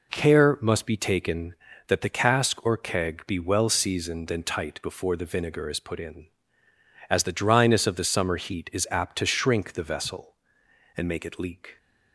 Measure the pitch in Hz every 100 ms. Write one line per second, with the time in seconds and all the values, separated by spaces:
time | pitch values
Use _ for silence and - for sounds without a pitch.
0 | _ - 147 151 143 143 110 110 - 110
1 | - 92 - 82 85 - - - - 98
2 | 104 - 123 135 131 - 113 113 - 92
3 | 82 80 - 92 87 101 113 - 101 92
4 | 82 82 82 85 82 - 78 - 82 -
5 | 92 85 87 92 85 78 78 73 - 87
6 | 82 80 80 _ _ _ _ _ _ -
7 | - 92 90 85 101 117 117 110 - 90
8 | 87 - 92 87 - 87 - 95 - 92
9 | 87 - 95 - 135 113 92 - 82 76
10 | - - - _ _ _ _ _ _ -
11 | 87 82 82 - 90 87 - - _ _
12 | _